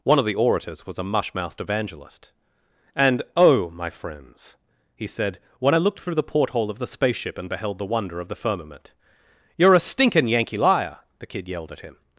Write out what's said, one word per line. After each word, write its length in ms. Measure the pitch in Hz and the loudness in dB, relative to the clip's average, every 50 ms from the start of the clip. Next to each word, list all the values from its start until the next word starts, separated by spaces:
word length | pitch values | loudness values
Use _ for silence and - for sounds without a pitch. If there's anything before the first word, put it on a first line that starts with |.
| _ | _
One 140 | 131 151 | 4 4
of 80 | 147 117 | 4 4
the 100 | 107 98 | 0 0
orators 520 | 104 117 123 104 85 - 87 80 - - | 2 2 2 2 0 -2 -8 -14 -12 -12
was 100 | - 87 | -10 -8
a 60 | - 95 | -8 -6
mush 320 | 98 107 107 98 - - | -2 -2 -2 -4 -2 -6
mouthed 260 | 92 90 85 - - | -6 -6 -6 -8 -10
evangelist. 680 | 95 87 104 107 107 95 - 73 69 69 - - - _ _ _ _ _ _ _ _ _ _ _ _ _ _ | -6 -4 -4 -4 -4 -8 -10 -16 -18 -20 -20 -20 -20 _ _ _ _ _ _ _ _ _ _ _ _ _ _
"And, 260 | - 139 135 123 120 - _ _ | 2 2 2 2 0 -4 _ _
oh, 320 | 175 180 170 139 110 90 85 | 6 8 8 8 6 2 -4
my 220 | 82 85 87 85 | -8 -8 -8 -8
friends," 640 | - - - 85 78 73 67 62 - - - - - _ _ _ _ _ _ _ _ | -8 -8 -10 -10 -10 -12 -16 -20 -20 -18 -18 -18 -18 _ _ _ _ _ _ _ _
he 100 | _ 113 | _ -10
said, 320 | 101 - - 107 101 90 - _ _ _ _ | -8 -4 -4 -4 -4 -4 -8 _ _ _ _
"when 160 | 123 135 151 | 0 2 2
I 40 | |
looked 220 | 165 175 202 196 - | 4 2 0 -2 -4
through 160 | - 180 165 | -10 -4 -4
the 160 | 156 151 - | -4 -4 0
porthole 380 | - 156 143 - - 120 110 104 | 0 0 0 2 0 -2 -2 -2
of 100 | 104 117 | -4 -8
the 80 | 127 | -8
spaceship 500 | - - _ 139 127 117 - - 113 - | -10 -4 _ 0 0 0 -2 -6 -8 -8
and 120 | - 90 90 | -8 -6 -6
beheld 280 | 95 87 107 104 98 | -6 -4 -4 -6 -4
the 140 | 92 101 98 | -4 -4 -2
wonder 300 | 113 113 104 92 85 87 | -2 -2 -2 -4 -6 -8
of 80 | 87 90 | -8 -8
the 60 | 104 | -10
Firmament" 580 | - - 117 104 90 80 76 73 - _ - _ _ _ _ _ _ _ _ _ _ _ _ _ | -6 -4 -4 -4 -4 -6 -14 -18 -20 _ -20 _ _ _ _ _ _ _ _ _ _ _ _ _
"You're 160 | - 170 190 190 | 4 6 6 6
a 60 | 170 | 6
stinkin' 500 | - - - - 269 247 - 170 135 113 | 4 0 0 2 2 4 4 2 2 4
Yankee 280 | 117 117 113 - 113 | 2 0 0 -2 -2
liar!" 420 | 104 123 180 190 147 98 80 - - _ _ _ _ | 2 2 2 2 2 0 -6 -10 -16 _ _ _ _
the 60 | - | -20
kid 240 | _ - 107 87 92 | _ -10 -10 -8 -6
yelled 240 | 92 85 80 78 80 | -8 -8 -8 -10 -12
at 80 | - | -14
him. 160 | - 80 67 _ _ _ _ | -14 -18 -20 _ _ _ _